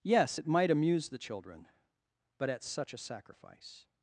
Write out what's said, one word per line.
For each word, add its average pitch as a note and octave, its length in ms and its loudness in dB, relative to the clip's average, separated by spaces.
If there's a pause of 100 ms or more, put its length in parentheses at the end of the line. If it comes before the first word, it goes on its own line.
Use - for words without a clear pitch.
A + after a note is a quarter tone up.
Yes, G3 360 4
it D#3+ 100 -6
might E3+ 240 4
amuse D#3 380 2
the B2+ 100 -10
children." F2+ 480 -10 (680)
But C3 120 0
at B2+ 140 -6
such - 300 -8
a B2 40 -12
sacrifice. - 880 -16 (180)